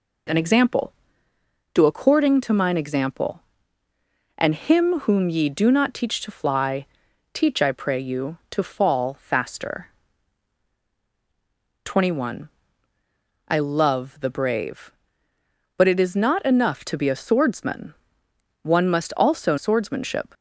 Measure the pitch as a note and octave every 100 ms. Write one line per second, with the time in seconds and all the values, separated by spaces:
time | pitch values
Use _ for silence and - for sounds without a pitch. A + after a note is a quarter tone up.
0 | _ _ - D#3+ E3 A3+ B3 - - _
1 | _ _ _ _ _ _ _ - A3+ -
2 | C4+ D4 C#4+ C#4 - G#3 F3+ F3 D3 C#3+
3 | C3+ - - - _ _ _ _ _ _
4 | _ _ _ - D#3+ D#3 - E4+ F4 F4
5 | - G3+ F3+ D#3+ D3 C#3+ G#3+ C#4 C4+ -
6 | A3+ - - - C#3+ C3+ C3+ C3+ C#3 _
7 | _ _ _ - D#4 - C#3+ C3 - C3
8 | C3 B2+ C#3 E3 _ - F#3 - F#3+ C3
9 | B2 C#3 _ C3 B2 - - - - _
10 | _ _ _ _ _ _ _ _ _ _
11 | _ _ _ _ _ _ _ _ - G3
12 | F#3 D#3 A#2+ - D3+ _ _ _ _ _
13 | _ _ _ _ _ D#3+ C#3+ D3 D#3 C3
14 | C3 - C3 C3 C3 A#2 D#2 - - _
15 | _ _ _ _ _ _ _ - F#3+ F#3
16 | F#3 G3 A3+ F4+ C4 B3+ A3+ C#3 - D3
17 | C#3 C3+ - A3+ D4+ - B2 - - _
18 | _ _ _ _ _ _ D#3 E3+ F#3 E3+
19 | - - A#3+ D#4+ - C#3+ - A3 G#3 A#2+
20 | - - - -